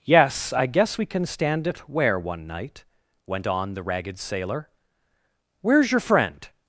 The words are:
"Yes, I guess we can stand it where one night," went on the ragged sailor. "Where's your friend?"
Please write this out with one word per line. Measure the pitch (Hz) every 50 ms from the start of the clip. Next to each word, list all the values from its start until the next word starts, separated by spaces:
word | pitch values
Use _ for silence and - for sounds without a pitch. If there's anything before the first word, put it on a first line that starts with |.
| _
"Yes, | - 156 165 143 135 - - - -
I | - 127 131
guess | 127 123 170 220 220 -
we | - 214
can | - - 185 180
stand | - - - 160 147 156 160 151
it | 175 - - - -
where | 139 160 147 117 98 92
one | 85 87 87 85 80
night," | 80 82 85 107 147 _ - _ _ _ _ _ _ _ _ _
went | - 95 95 92
on | 107 92 92 95 98 98
the | 95 87
ragged | 92 90 92 87 98 92
sailor. | 92 - - 104 95 92 92 113 151 151 _ _ _ _ _ _ _ _ _ _ _ _ _ _ _ _ _ _ _
"Where's | - 208 269 302 277 220
your | 254 240
friend?" | - - 220 156 110 85 71 - - - _ _ _